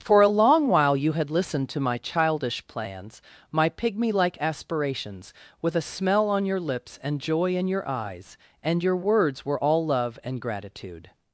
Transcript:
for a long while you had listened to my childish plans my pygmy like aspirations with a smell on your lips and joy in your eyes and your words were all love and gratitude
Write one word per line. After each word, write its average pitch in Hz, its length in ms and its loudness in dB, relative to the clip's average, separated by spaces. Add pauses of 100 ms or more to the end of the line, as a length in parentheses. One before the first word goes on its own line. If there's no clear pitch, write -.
for 208 200 6
a 202 60 8
long 240 400 4
while 147 300 4
you 147 140 0
had 147 180 -2
listened 151 400 -2
to - 100 -4
my 123 200 0
childish 160 640 -2
plans 101 560 -10 (300)
my 160 180 2
pygmy 226 420 -2
like 185 300 2
aspirations 143 880 -4 (300)
with 165 140 -2
a 165 60 2
smell 196 460 0
on 202 160 0
your 190 160 -2
lips 139 440 -6
and 147 180 -2
joy 175 340 0
in 180 120 -2
your 190 200 -2
eyes 104 480 -8 (280)
and 170 200 0
your 185 120 2
words 185 500 0
were 143 140 -2
all 160 280 2
love 123 380 -2
and 127 160 -6
gratitude 98 680 -10 (240)